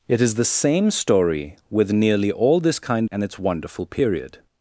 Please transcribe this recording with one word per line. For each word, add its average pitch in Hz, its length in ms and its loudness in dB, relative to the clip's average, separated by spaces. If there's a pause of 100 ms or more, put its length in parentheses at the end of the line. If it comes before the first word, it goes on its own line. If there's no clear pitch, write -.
It 120 120 2
is 117 160 2
the 117 100 0
same 180 460 2
story 82 640 0 (120)
with 104 220 0
nearly 107 400 2
all 135 280 2
this 165 200 -2
kind 113 320 -2
and 101 120 -4
its - 160 -8
wonderful 90 480 -4
period. 87 520 -4 (220)